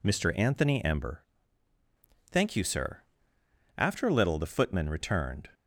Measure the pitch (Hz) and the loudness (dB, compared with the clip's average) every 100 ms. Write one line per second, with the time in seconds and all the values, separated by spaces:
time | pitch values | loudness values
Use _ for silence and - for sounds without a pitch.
0 | 101 - 90 - 117 143 143 139 78 76 | 2 2 0 2 0 2 0 2 0 -2
1 | 62 - _ _ _ _ _ _ _ _ | -4 -10 _ _ _ _ _ _ _ _
2 | _ _ _ 175 202 117 90 - - - | _ _ _ 0 0 0 -2 -2 -4 -8
3 | _ _ _ _ _ _ _ - 147 - | _ _ _ _ _ _ _ -4 -2 0
4 | 247 135 87 78 78 - - 90 76 76 | 2 4 4 2 -2 0 0 0 -2 -4
5 | - 95 65 65 - _ | -2 -2 -2 -8 -14 _